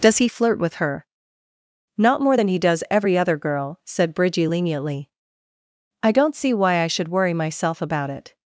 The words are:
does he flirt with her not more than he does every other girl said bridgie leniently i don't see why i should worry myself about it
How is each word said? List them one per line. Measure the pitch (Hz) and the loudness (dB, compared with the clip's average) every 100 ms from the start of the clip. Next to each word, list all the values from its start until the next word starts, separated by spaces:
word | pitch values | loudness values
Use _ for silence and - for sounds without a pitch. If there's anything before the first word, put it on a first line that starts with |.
does | 220 220 | 4 4
he | |
flirt | 240 - 233 214 | -2 0 -2 0
with | 170 | -4
her | - 156 139 _ _ _ _ _ _ _ _ _ - | -2 -4 -4 _ _ _ _ _ _ _ _ _ 2
not | 220 262 | 2 2
more | 269 | 2
than | 247 202 | 2 2
he | 185 | 2
does | 180 165 - | 2 0 0
every | 208 202 180 | 0 2 0
other | 180 156 | 0 0
girl | 151 143 139 170 | -2 -4 -6 -10
said | - - 165 | -10 -2 -2
bridgie | 160 180 175 | 0 0 0
leniently | 160 170 175 147 147 139 127 _ _ _ _ _ _ _ _ _ | -2 0 -2 -4 -6 -8 -10 _ _ _ _ _ _ _ _ _
i | 220 | 2
don't | 226 302 | 2 2
see | - 262 | 0 -2
why | 220 185 175 | 2 2 2
i | 165 | 0
should | - 160 | -2 -2
worry | 185 185 | 0 0
myself | 165 156 - 165 165 | 0 -4 -2 -4 -4
about | 156 156 139 | -4 -4 -4
it | 139 - _ _ | -8 -14 _ _